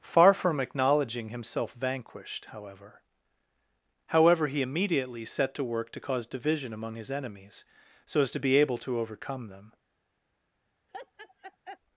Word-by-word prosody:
Far 175 +4 +8
from 180 -6 0
acknowledging 130 -3 +1
himself 120 0 -4
vanquished, 130 -1 -6
however 100 -1 -15 1.1
however, 160 -1 +6
he 145 0 -2
immediately 135 - -1
set 135 +4 0
to 140 - -3
work 115 -2 -4
to - - -9
cause 130 -4 -3
division 130 +1 -3
among 110 +1 -8
his 115 +3 -8
enemies, 105 -8 -7 0.4
so - - 0
as 140 -3 +4
to - - -2
be 135 0 +4
able 140 -4 +4
to 125 -3 -3
overcome 115 +2 -7
them. 100 +2 -19
130 Hz, 130 wpm, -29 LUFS, 115-140 Hz, 1.1 s, Far